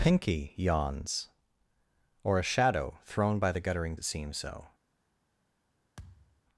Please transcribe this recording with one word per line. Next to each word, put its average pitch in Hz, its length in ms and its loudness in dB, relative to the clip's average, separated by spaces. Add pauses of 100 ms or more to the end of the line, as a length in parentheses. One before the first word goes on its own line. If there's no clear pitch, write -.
Pinky 98 540 2
yawns 76 720 0 (920)
(or 98 160 2
a 87 40 0
shadow 82 600 0
thrown 104 320 2
by 98 140 2
the 90 80 -2
guttering 85 360 -2
it 80 80 -12
seem 76 300 -6
so). - 360 -10 (1900)